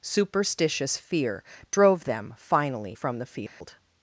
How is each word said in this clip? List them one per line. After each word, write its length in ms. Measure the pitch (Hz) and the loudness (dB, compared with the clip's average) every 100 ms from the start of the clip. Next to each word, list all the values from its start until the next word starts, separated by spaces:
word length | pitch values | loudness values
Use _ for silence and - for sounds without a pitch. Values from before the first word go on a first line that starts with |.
Superstitious 920 | - 202 196 190 202 - 160 - 139 - | 0 0 2 0 -2 2 0 2 -4 -4
fear 460 | - 170 123 95 - - - | -2 -2 0 -4 -12 -20 -4
drove 360 | - 202 185 | 4 6 6
them 280 | - 110 - | -2 -6 -8
finally 600 | 117 - 156 147 123 104 | -16 0 0 0 -4 -8
from 260 | 110 139 120 | -6 -6 -6
the 80 | 123 | -8
field. 480 | - 104 - 90 - _ _ | -10 -12 -14 -20 -20 _ _